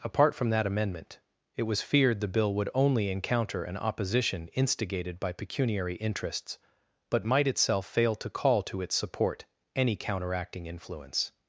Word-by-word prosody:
Apart 150 Hz, +1 st, +5 dB
from 130 Hz, -5 st, -1 dB
that 110 Hz, -1 st, +2 dB
amendment, 100 Hz, -4 st, -3 dB, 0.4 s
it -, -, -1 dB
was 110 Hz, -2 st, 0 dB
feared 130 Hz, -7 st, +4 dB
the 105 Hz, -, 0 dB
bill 105 Hz, +1 st, +1 dB
would 105 Hz, 0 st, -1 dB
only 130 Hz, -6 st, +3 dB
encounter 105 Hz, +5 st, -1 dB
an 90 Hz, +2 st, -6 dB
opposition 100 Hz, -4 st, -1 dB
instigated 95 Hz, -9 st, -1 dB
by 95 Hz, -2 st, -2 dB
pecuniary 95 Hz, -1 st, -2 dB
interests, 110 Hz, 0 st, -4 dB, 0.5 s
but 105 Hz, -, +1 dB
might 135 Hz, +4 st, +4 dB
itself 100 Hz, -7 st, +3 dB
fail 115 Hz, -2 st, +2 dB
to -, -, -7 dB
call 125 Hz, -7 st, +3 dB
to 95 Hz, -, -6 dB
its 90 Hz, -, -1 dB
support -, -, -1 dB, 0.3 s
any 125 Hz, -5 st, +3 dB
counteracting 90 Hz, -2 st, -4 dB
influence. 85 Hz, 0 st, -4 dB
105 Hz, 155 wpm, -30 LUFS, 95-120 Hz, 0.5 s, Apart